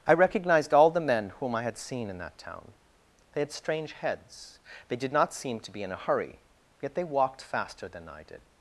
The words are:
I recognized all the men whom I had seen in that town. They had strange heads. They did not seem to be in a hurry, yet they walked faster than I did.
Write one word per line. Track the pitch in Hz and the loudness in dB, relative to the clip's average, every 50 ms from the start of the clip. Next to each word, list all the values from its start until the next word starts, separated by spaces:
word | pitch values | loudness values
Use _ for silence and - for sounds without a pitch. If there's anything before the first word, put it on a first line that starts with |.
| _ | _
I | - 156 | 6 6
recognized | 165 185 180 - 214 175 180 170 156 139 - 151 | 8 6 4 4 -2 2 4 4 4 4 6 8
all | 143 156 165 | 8 8 8
the | 165 175 | 6 2
men | 160 143 123 110 104 95 - - | 2 2 2 0 0 -4 -8 -8
whom | 139 123 117 | -6 -4 -2
I | 113 120 | -2 -2
had | 117 110 | -4 -6
seen | - - - 135 123 113 101 | -6 -12 -10 -8 -8 -6 -8
in | 92 | -8
that | 90 87 73 _ | -10 -10 -12 _
town. | - - 87 87 87 - - 101 _ _ _ _ _ _ _ _ _ _ _ _ | -16 -14 -14 -14 -14 -16 -20 -20 _ _ _ _ _ _ _ _ _ _ _ _
They | 151 | -4
had | 147 147 | -4 -4
strange | - - - - 156 160 156 147 - | -6 -8 -4 -4 -4 -4 -4 -8 -10
heads. | - - 143 - - - - - - - - - - _ - - - - | -6 -4 -4 -4 -4 -10 -20 -20 -20 -20 -20 -20 -20 _ -20 -20 -20 -8
They | _ 123 | _ -6
did | 120 131 131 | -4 -4 0
not | 143 151 165 - - | 4 2 2 2 0
seem | - - 139 117 110 | -8 -6 -6 -6 -6
to | - - | -8 -12
be | 95 104 101 | -10 -8 -8
in | 92 | -8
a | 92 | -8
hurry, | - - - 147 117 87 65 - - _ _ _ _ _ _ _ _ | -6 -2 0 0 0 0 -4 -8 -18 _ _ _ _ _ _ _ _
yet | - 139 - | -10 -6 -4
they | 180 | -4
walked | 180 160 143 135 131 131 - - | -6 -2 2 2 2 0 0 -12
faster | - - - 117 101 - - - 104 90 | -10 -6 -4 -4 -4 -4 -8 -14 -14 -14
than | - 87 82 | -12 -14 -14
I | 80 71 78 | -14 -16 -18
did. | 78 - - - _ _ _ _ | -18 -18 -20 -20 _ _ _ _